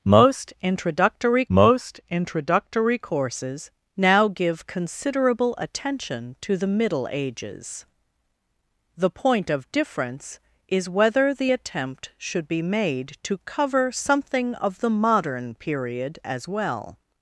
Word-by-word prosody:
Most 250 - +7
introductory 195 +8 +2
most 245 +1 +5
introductory 180 - 0
courses 135 - -5 0.3
now 195 +2 +7
give 175 -5 -2
considerable 245 - 0
attention 225 - -6
to 200 - -1
the 195 - -2
Middle 200 - 0
Ages; 135 -3 -7 1.1
the 185 +1 +2
point 225 -3 +1
of 140 -4 -2
difference 140 - -4 0.3
is 190 -1 -1
whether 225 +8 +4
the 265 -1 0
attempt 130 - -4
should 175 -6 -5
be 165 +1 -2
made 155 -8 -2
to 200 - -3
cover 270 -4 +1
something 260 -2 0
of 200 -1 -4
the 235 - +1
modern 195 - +1
period 130 +2 -5
as 130 +3 -6
well. 210 +2 -4
190 Hz, 115 wpm, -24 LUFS, 145-240 Hz, 1.1 s, Most